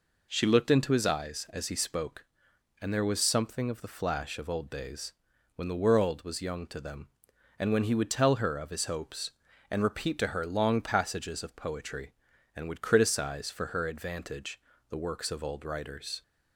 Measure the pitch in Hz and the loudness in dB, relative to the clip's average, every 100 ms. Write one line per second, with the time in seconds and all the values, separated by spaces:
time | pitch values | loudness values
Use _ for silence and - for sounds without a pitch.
0 | _ _ _ - 107 117 - 139 135 131 | _ _ _ 0 6 6 8 4 6 2
1 | 101 76 73 78 - 87 - 87 - 85 | 4 0 -2 -10 -8 -6 -4 -4 -2 -2
2 | 78 - _ _ _ _ _ _ 98 107 | -4 -8 _ _ _ _ _ _ -2 0
3 | 104 104 - 117 110 - 123 117 - - | 2 2 2 2 0 -4 -4 -4 -10 -4
4 | 90 76 71 - 78 85 71 69 65 73 | -2 -2 -4 -8 -4 -4 -4 -8 -8 -10
5 | - _ _ _ _ - 90 87 104 113 | -12 _ _ _ _ -8 -4 2 6 6
6 | 95 78 87 82 92 87 87 80 73 71 | 6 0 -8 -6 -4 -6 -8 -10 -8 -10
7 | - _ _ _ _ _ 101 110 107 117 | -14 _ _ _ _ _ 2 2 2 2
8 | 110 - 135 131 104 73 78 85 - 82 | 0 4 4 4 0 -2 -6 -6 -4 -4
9 | 78 - - _ _ - _ 101 104 - | -6 -10 -12 _ _ -20 _ 0 0 0
10 | 165 151 98 90 82 98 110 113 - 101 | -4 0 -2 -2 -2 2 4 4 2 0
11 | - 92 87 82 82 - 87 73 - 67 | 2 -6 -6 -8 -10 -8 -6 -6 -8 -10
12 | 67 _ _ _ _ - 80 80 - 113 | -12 _ _ _ _ -10 -8 -6 6 6
13 | 110 - 71 71 - - 85 92 82 78 | 6 2 -2 -6 -10 -8 -4 -2 -4 -4
14 | 87 85 - 76 69 - _ _ _ 80 | -8 -8 -8 -10 -10 -14 _ _ _ -6
15 | 85 80 - 78 76 71 78 76 69 69 | -6 -6 -6 -4 -6 -6 -6 -6 -6 -12
16 | - - _ _ _ | -10 -12 _ _ _